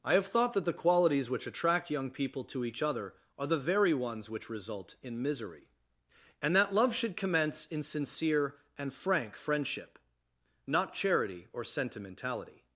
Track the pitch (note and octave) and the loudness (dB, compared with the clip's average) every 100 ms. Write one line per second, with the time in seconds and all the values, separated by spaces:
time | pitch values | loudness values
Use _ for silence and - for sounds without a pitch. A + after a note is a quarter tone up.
0 | B2 F3+ F#3+ A#3 A#3+ G#3 E3 - E3+ F3 | 4 2 4 2 2 2 0 0 4 6
1 | E3+ C#3+ A#2+ B2 A#2+ - E3 F3 - D3 | 6 4 0 -2 -2 -2 0 0 0 -4
2 | C3+ C3 C3+ C3+ B2 C3 A#2+ A#2 D3+ B2 | -4 -4 -4 -4 -6 -4 -4 -2 -2 -2
3 | G2 - _ - C#3+ D#3 C3+ G3 G3 C#3+ | -6 -12 _ -8 0 0 2 4 4 2
4 | B2 A2 G#2+ A2 - A2+ G2 G2+ F#2 - | 0 -4 -6 -8 -6 -8 -6 -8 -8 -12
5 | B2+ A#2 C3+ C3+ G#2 D#2 _ _ _ _ | -8 -4 -2 -2 -6 -10 _ _ _ _
6 | _ - - _ D3 F#3 G3+ G3+ B3 G#3 | _ -20 -20 _ 2 4 4 4 4 2
7 | A3+ F3 G3 E3 D3+ D3 - D#3 C#3+ D3+ | 0 -2 0 2 2 0 -2 -2 0 0
8 | C#3+ - D#3+ D3+ C#3+ - _ - C#3 - | 0 0 2 2 0 -6 _ -8 -8 -4
9 | F#3+ F3 A2 - - D3 C#3+ - E2 - | 0 0 0 -6 -2 0 0 -4 -8 -20
10 | _ _ _ _ _ _ - D#3 F#3 - | _ _ _ _ _ _ 0 0 0 0
11 | G3 E3 G#2+ F2+ - A#2+ A2+ - B2 G#2+ | 2 2 2 -4 -10 -8 -2 -2 -2 -6
12 | G2 F#2 B2+ A#2 F2+ - _ | -10 -8 -6 -6 -8 -16 _